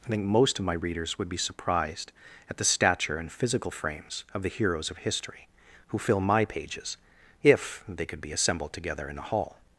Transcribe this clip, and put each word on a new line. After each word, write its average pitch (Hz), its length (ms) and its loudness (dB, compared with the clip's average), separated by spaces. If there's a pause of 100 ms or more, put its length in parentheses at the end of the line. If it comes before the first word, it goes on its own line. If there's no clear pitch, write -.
I - 40 -8
think 107 160 0
most 110 340 4
of 98 60 -2
my 87 80 0
readers 85 460 -4
would 92 100 -4
be 90 80 -6
surprised - 760 -2 (360)
at - 80 -8
the 104 80 -4
stature - 520 2
and 82 140 -6
physical 120 400 -2
frames - 540 -8 (100)
of 101 80 -4
the 92 60 0
heroes 87 420 0
of 87 80 -10
history, - 500 -6 (400)
who 110 100 -2
fill 98 220 2
my 101 240 4
pages, - 520 -8 (460)
if - 460 6
they 85 180 -4
could 76 140 -10
be 76 120 -10
assembled 78 400 0
together 76 360 -6
in 71 100 -8
a 71 40 -8
hall. - 380 -4 (180)